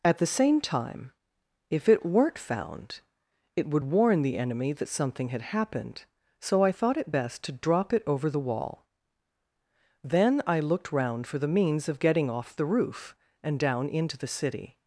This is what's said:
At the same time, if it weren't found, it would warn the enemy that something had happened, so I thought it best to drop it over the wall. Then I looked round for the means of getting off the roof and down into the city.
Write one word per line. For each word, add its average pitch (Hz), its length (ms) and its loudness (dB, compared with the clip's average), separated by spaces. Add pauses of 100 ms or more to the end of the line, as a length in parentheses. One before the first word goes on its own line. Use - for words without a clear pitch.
At 170 140 6
the 175 80 2
same 294 360 4
time, - 520 -4 (560)
if 156 180 0
it - 180 6
weren't 220 340 2
found, - 600 -8 (540)
it 156 120 -2
would 147 160 0
warn 180 400 2
the 135 160 0
enemy 123 340 -2
that - 160 -6
something 135 400 -4
had 120 140 -6
happened, 120 640 -6 (340)
so 196 240 2
I 190 80 4
thought 240 240 0
it 285 160 -6
best 131 340 -4
to - 80 -8
drop 170 400 0
it 233 140 0
over 147 240 -2
the 143 100 -2
wall. 123 460 -6 (1200)
Then 214 420 4
I 165 140 2
looked 151 320 0
round 123 340 -2
for 143 140 -4
the 147 80 0
means 156 400 0
of 147 100 -4
getting 160 320 2
off 117 260 -6
the 151 100 -2
roof 185 500 -2 (260)
and 147 160 -2
down 131 300 0
into 160 280 -2
the - 120 -8
city. - 480 -6 (100)